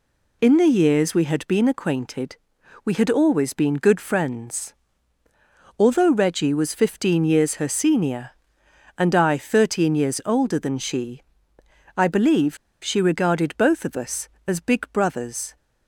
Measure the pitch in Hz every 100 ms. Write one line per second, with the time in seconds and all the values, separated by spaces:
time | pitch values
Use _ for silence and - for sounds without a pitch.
0 | _ _ _ _ 240 302 349 220 156 147
1 | 156 175 151 156 - 185 247 269 175 131
2 | 120 - 131 - _ _ _ - - 196
3 | 220 269 311 185 139 - 147 143 202 208
4 | - 190 147 120 117 - - _ _ _
5 | _ _ _ _ _ _ - - 220 254
6 | 359 220 190 170 143 147 151 - 220 -
7 | 196 170 160 156 151 - 147 - 311 285
8 | 147 123 127 _ _ _ _ _ - -
9 | 180 180 160 147 - 220 220 - 160 151
10 | 139 131 - 240 247 123 143 135 - 131
11 | 120 123 _ _ _ _ _ _ - -
12 | 185 196 247 277 147 - _ _ - 208
13 | 180 165 180 170 160 - 247 330 160 -
14 | 120 - - _ - 175 - 247 - 208
15 | 190 123 120 117 - _ _ _